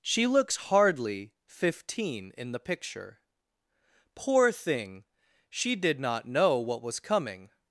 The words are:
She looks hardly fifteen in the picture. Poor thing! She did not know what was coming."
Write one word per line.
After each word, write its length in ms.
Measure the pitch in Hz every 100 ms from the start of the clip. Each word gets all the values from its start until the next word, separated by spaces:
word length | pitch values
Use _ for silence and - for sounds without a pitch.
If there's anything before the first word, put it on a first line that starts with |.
She 240 | - 220
looks 300 | 240 269 269
hardly 800 | - - 196 202 147 110 101 104 _
fifteen 880 | _ - 175 - - - 202 113 95
in 160 | - 123
the 80 | 120
picture. 600 | - 175 - 101 98 110 _ _ _ _ _ _ _ _ _
Poor 360 | - - 262 247
thing! 540 | - - 131 101 95 _ _ _ _ _
She 280 | - 240
did 240 | 226 175 135
not 280 | 131 113 120
know 300 | 135 185 127
what 240 | 117 120
was 180 | 117 -
coming." 520 | - 208 127 95 95 _ _